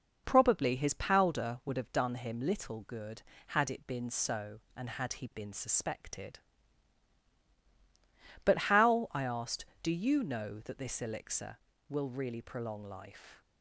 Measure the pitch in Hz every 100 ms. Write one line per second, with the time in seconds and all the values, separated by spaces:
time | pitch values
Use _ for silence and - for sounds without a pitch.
0 | _ _ - 262 254 208 131 127 143 -
1 | - 196 185 143 117 120 - 127 117 147
2 | 123 120 120 117 139 123 - 110 101 117
3 | 107 110 - - - 151 139 127 - 123
4 | 120 - - 113 104 110 _ - 123 -
5 | 127 - 127 - 104 101 - - - -
6 | - - 98 - _ _ _ _ _ _
7 | _ _ _ _ _ _ _ _ _ _
8 | _ _ - - - 180 - 208 233 233
9 | 233 139 131 120 117 - - _ 165 170
10 | 226 294 190 117 107 107 - - 123 -
11 | 117 107 - - 104 110 _ _ _ 143
12 | 139 127 127 117 - 123 117 104 104 95
13 | 95 - - - _ _